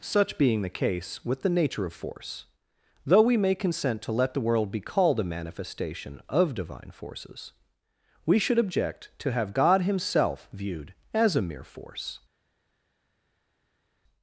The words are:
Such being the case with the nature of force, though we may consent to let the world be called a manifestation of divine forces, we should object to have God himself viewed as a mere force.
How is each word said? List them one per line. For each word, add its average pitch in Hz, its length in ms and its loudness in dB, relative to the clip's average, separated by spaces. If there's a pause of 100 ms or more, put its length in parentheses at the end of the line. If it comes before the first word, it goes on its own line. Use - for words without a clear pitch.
Such - 360 0
being 113 240 4
the 92 160 -6
case 92 440 -2
with 131 200 -2
the 180 120 2
nature 147 300 0
of 85 80 -6
force, - 540 -12 (580)
though 185 160 8
we 240 160 4
may 190 160 2
consent 151 480 0
to - 100 -6
let 123 220 0
the 139 80 -2
world 110 300 2
be 104 100 -4
called 160 380 2
a 104 40 0
manifestation 82 1040 -6
of 151 280 0
divine 82 340 -8
forces, - 640 -14 (720)
we 202 140 4
should 226 180 2
object 135 600 -2
to 135 120 -2
have 110 220 -2
God 175 300 4
himself 170 680 0
viewed 92 440 -6 (180)
as 220 220 2
a 127 60 4
mere 78 220 -6
force. - 560 -12 (2000)